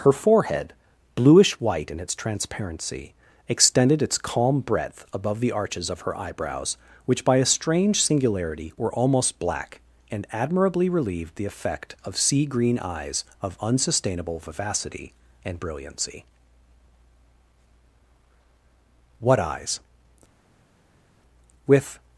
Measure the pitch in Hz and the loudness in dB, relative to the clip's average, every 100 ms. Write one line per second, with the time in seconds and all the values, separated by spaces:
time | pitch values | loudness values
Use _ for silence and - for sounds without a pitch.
0 | 139 135 214 220 - 71 - - _ _ | 4 4 4 4 4 -6 -6 -16 _ _
1 | _ - 127 175 196 - 113 85 76 78 | _ 4 8 10 8 2 -2 -2 -6 -10
2 | 90 - 113 101 - - 98 82 - 67 | -8 -6 -6 -6 -6 -8 -8 -8 -10 -10
3 | 71 _ _ _ - 120 - 135 127 156 | -14 _ _ _ -6 2 4 6 4 4
4 | 123 - - - 120 143 - 98 71 - | 0 -2 -4 0 2 0 0 -2 -2 -12
5 | - - 104 107 120 104 98 - 87 85 | -12 -6 -4 -2 -2 -2 -6 -6 -8 -6
6 | - 85 87 80 78 67 69 - - - | -6 -6 -10 -8 -6 -6 -8 -10 -14 -10
7 | - 123 - 131 131 - - 165 202 202 | -2 0 4 4 4 0 0 2 2 2
8 | - 151 127 95 82 78 80 - 113 - | 2 2 2 0 -4 -6 -12 -6 -4 0
9 | 127 131 - - 87 73 - - _ _ | 2 2 0 -2 -4 -4 -8 -18 _ _
10 | _ 107 - 110 135 185 190 175 180 175 | _ -10 -8 -4 -2 2 0 2 0 0
11 | 110 87 82 - 98 - 98 80 - - | -2 -4 -8 -8 -8 -4 -6 -6 -12 -14
12 | - - - 143 147 123 120 120 90 82 | -10 -2 0 2 0 0 2 0 -4 -8
13 | 73 69 - - 98 - 107 127 - 160 | -6 -8 -10 -8 -8 -4 -2 0 0 -2
14 | 104 87 85 82 - 78 104 98 - 69 | -2 -4 -6 -8 -10 -8 -6 -6 -6 -12
15 | 71 _ _ _ - 87 85 71 69 - | -16 _ _ _ -12 -8 -8 -10 -12 -10
16 | - - _ _ _ _ _ _ _ _ | -10 -10 _ _ _ _ _ _ _ _
17 | _ _ _ _ _ _ _ _ _ _ | _ _ _ _ _ _ _ _ _ _
18 | _ _ _ _ _ _ _ _ _ _ | _ _ _ _ _ _ _ _ _ _
19 | _ _ 110 123 82 65 - - _ _ | _ _ 2 4 2 -6 -8 -10 _ _
20 | _ _ _ _ _ _ _ _ _ _ | _ _ _ _ _ _ _ _ _ _
21 | _ _ _ _ _ _ - 139 - - | _ _ _ _ _ _ 4 4 4 -18
22 | _ | _